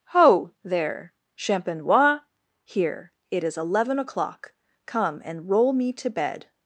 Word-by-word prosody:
Ho, 320 - +7
there, 175 -2 -4 0.2
Champenois! 200 - +3 0.4
here, 175 - -3 0.2
it 180 - -2
is 165 -1 -3
eleven 215 +12 0
o'clock. 270 - -6 0.3
Come 195 -10 -2
and 165 +1 -11
roll 230 +7 +4
me 250 -1 0
to 250 0 -5
bed. 220 - -5
195 Hz, 125 wpm, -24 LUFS, 170-250 Hz, 0.4 s, Ho